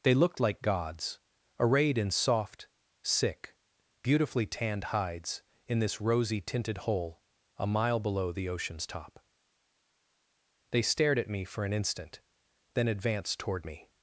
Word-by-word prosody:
They 130 - +7
looked 175 +5 +4
like 115 -5 +2
gods, 85 -6 -2 0.4
arrayed 140 +3 +5
in 105 -3 +1
soft, 110 0 +2 0.4
sick, - - +1 0.5
beautifully 135 -3 +3
tanned 105 -1 -3
hides 85 -6 -3 0.2
in 120 -2 +1
this 110 -1 0
rosy 115 -1 +2
tinted 110 +1 -3
hole 85 -6 -3 0.4
a 100 - -2
mile 115 +3 +2
below 100 -4 -1
the 95 0 -4
ocean's 85 -2 -4
top. - - -11 1.5
They 120 - +4
stared 145 +4 +4
at 120 - -2
me 100 -2 -4
for 105 +2 -5
an 100 0 -1
instant, 105 -1 -2 0.5
then 120 -1 +2
advanced 105 -1 -1
toward 95 -4 -4
me. 80 -2 -12
105 Hz, 140 wpm, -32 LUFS, 95-120 Hz, 1.5 s, They